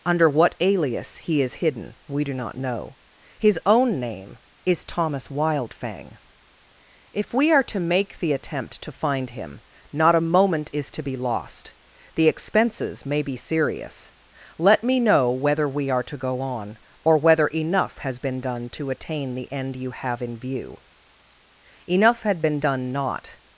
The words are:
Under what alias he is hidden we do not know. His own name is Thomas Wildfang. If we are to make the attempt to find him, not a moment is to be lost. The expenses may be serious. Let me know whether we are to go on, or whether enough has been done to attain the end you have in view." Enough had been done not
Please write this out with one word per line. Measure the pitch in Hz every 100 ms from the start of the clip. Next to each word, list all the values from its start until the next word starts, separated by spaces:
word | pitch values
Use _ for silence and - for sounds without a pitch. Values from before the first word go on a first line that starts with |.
Under | 175 175 160
what | 143 170 -
alias | 185 196 143 104 - -
he | - 151
is | 131
hidden | - 170 127 85 - -
we | 143
do | 143
not | 131 113 -
know. | 131 117 64 - _ _ - -
His | 214 196
own | - 226 254 156
name | 120 98 104 120 _ _
is | - 175
Thomas | - - 160 139 -
Wildfang. | 139 156 151 117 - 117 87 69 - - _ _ _ _ _ - - _
If | - 208
we | 240 302
are | 302
to | 254 196
make | 170 180 202 -
the | 165
attempt | 139 - 147 107 -
to | -
find | - 151 135 127
him, | 120 82 71 _ - -
not | 143 160
a | 165
moment | 165 175 196 160 151
is | 147 139
to | -
be | 143
lost. | 127 127 107 - - - - - - -
The | - 160
expenses | - - 214 226 - 110 87
may | 139 147
be | 143
serious. | 127 - 160 143 73 55 - - - - - - -
Let | 175 220
me | 240 262
know | 233 165 123
whether | 127 147 147 147
we | 139 139
are | 127
to | 123 135
go | 131 127
on, | 135 123 104 110 - -
or | 160 156
whether | 160 160 151
enough | 160 160 190 120 -
has | 139 120
been | 135 127
done | 127 120 120
to | - 139
attain | 131 - 156 135
the | 127 -
end | 139 135
you | 131 127
have | - 131 120
in | 120 117
view." | 127 131 65 - - _ _ _ _ _ _ _ - - -
Enough | 180 220 233
had | 214 175
been | 156 147
done | 143 131 127
not | 135 135 - - - _